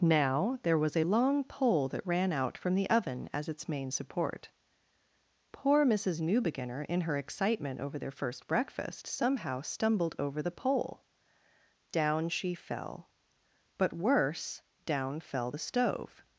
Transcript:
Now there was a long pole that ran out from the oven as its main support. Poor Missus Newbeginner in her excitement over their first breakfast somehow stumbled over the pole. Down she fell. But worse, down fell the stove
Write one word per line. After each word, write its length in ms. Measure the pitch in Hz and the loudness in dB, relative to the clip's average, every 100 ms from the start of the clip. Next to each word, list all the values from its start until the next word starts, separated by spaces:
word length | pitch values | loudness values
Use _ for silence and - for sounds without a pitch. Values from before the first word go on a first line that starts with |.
Now 560 | 165 160 135 135 202 254 | 6 6 4 2 0 0
there 160 | 165 160 | 2 2
was 180 | 151 160 | 4 2
a 60 | |
long 420 | 165 214 262 285 | 2 4 4 2
pole 460 | 269 - 254 170 135 | -2 0 4 4 2
that 180 | - 190 | -2 -2
ran 240 | 175 190 | 0 2
out 260 | 147 127 - | 2 -2 -2
from 180 | 180 | 0
the 140 | 185 196 | 2 2
oven 400 | 233 175 127 - | 2 0 -6 -4
as 160 | 147 147 | -4 -4
its 180 | 156 - | -6 -4
main 240 | 143 135 | -4 -2
support. 580 | - - - 156 - - _ _ _ _ _ _ _ _ _ _ | -6 -4 -2 -2 -4 -16 _ _ _ _ _ _ _ _ _ _
Poor 320 | - 269 294 | -4 4 4
Missus 380 | 285 208 190 165 | 6 4 0 0
Newbeginner 640 | 160 226 196 131 127 127 | 2 2 2 -2 -6 -6
in 160 | - 175 | -2 0
her 160 | 165 143 | 0 -2
excitement 640 | 139 - 202 233 147 127 | -4 -2 -2 0 -2 -4
over 180 | 139 147 | -4 -4
their 120 | 127 | -6
first 360 | - 131 - - | -4 -6 -6 -2
breakfast 580 | 170 269 - - - | -2 -2 -6 -8 -10
somehow 540 | - - 254 262 160 131 | -10 -2 0 0 -4 -6
stumbled 560 | - - 220 214 165 - | -6 -2 0 2 0 0
over 240 | 143 143 | -2 -2
the 100 | 160 | -4
pole. 520 | - 254 269 - - _ _ _ _ _ _ _ _ _ | -2 0 0 -2 -6 _ _ _ _ _ _ _ _ _
Down 380 | 165 151 156 165 | 0 2 2 0
she 260 | - 180 | -2 -4
fell. 540 | 180 - 120 - - - _ _ _ _ _ _ - | -6 -6 -6 -6 -10 -14 _ _ _ _ _ _ -2
But 140 | 190 | -2
worse, 680 | 170 196 269 139 165 - - _ _ | 0 2 4 2 0 -10 -12 _ _
down 340 | - 139 135 151 | -2 -2 0 -4
fell 320 | - 131 123 | -4 -2 -2
the 100 | 156 | -4
stove 680 | - 247 247 - - - _ | -4 0 0 0 -6 -14 _